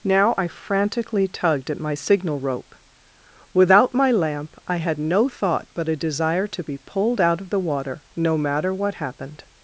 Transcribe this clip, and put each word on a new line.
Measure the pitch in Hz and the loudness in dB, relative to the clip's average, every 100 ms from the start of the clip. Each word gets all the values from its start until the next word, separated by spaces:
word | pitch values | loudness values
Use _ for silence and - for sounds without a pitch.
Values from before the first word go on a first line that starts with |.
Now | 190 190 208 247 | 2 2 2 2
I | 175 | -4
frantically | - - 196 202 - 226 208 190 | -6 -4 0 0 -2 -2 0 -2
tugged | - 175 143 135 | 0 0 0 -2
at | 147 | -6
my | 151 | -4
signal | 147 - 202 175 147 | -6 2 2 2 -2
rope. | 135 127 - - _ _ _ _ - - - | -2 -4 -6 -20 _ _ _ _ -20 -20 -2
Without | 185 180 190 247 | 2 6 6 6
my | 254 269 | 2 2
lamp | 226 156 147 156 - - | 2 0 -2 -8 -12 -6
I | 175 | -2
had | 165 147 | -2 -2
no | 156 185 262 | 0 2 0
thought | - 190 139 - | 0 -2 -2 -4
but | - 160 | -6 -4
a | 151 | -2
desire | 165 143 160 175 208 | -4 -2 0 0 -2
to | - | -6
be | - 139 | -8 -10
pulled | - 196 220 233 | -6 -2 0 2
out | 170 170 | 2 0
of | 185 | -2
the | 202 | -2
water, | 175 143 139 135 _ - | -2 -2 -4 -10 _ -2
no | 165 160 | 0 2
matter | 147 143 180 | 0 0 -2
what | 190 202 196 | -2 -4 -4
happened. | 139 - 135 151 - _ | -8 -8 -14 -14 -20 _